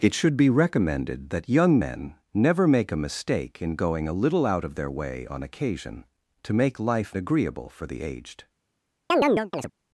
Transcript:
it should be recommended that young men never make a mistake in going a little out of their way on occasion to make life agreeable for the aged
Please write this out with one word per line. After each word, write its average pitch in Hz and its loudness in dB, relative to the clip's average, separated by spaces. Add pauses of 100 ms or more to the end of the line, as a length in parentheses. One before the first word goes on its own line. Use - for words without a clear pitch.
it - 4
should 156 2
be 139 6
recommended 73 0
that 87 -4
young 156 4
men 73 -2 (180)
never 165 4
make 123 2
a 78 -2
mistake 73 -6
in 82 -4
going 82 -2
a 78 -2
little 147 0
out 92 0
of 73 -8
their 71 -4
way 65 -8
on 67 -8
occasion 69 -8 (380)
to - -4
make 123 2
life 110 -2
agreeable 92 -2
for - -12
the 67 -10
aged 64 -10 (1600)